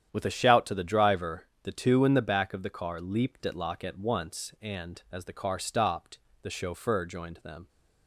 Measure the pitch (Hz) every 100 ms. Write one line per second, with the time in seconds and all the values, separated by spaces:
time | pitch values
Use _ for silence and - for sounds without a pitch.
0 | _ 107 101 - 123 120 - 95 87 107
1 | 104 95 85 80 _ _ - - 123 131
2 | 135 135 104 98 95 98 95 - 87 82
3 | 90 107 127 _ 101 - 82 87 92 92
4 | 104 107 85 - - _ 107 95 85 90
5 | _ 92 92 - 98 92 - 120 104 82
6 | _ - _ _ 98 - 92 87 - 104
7 | 87 90 85 82 80 78 90 _ _ _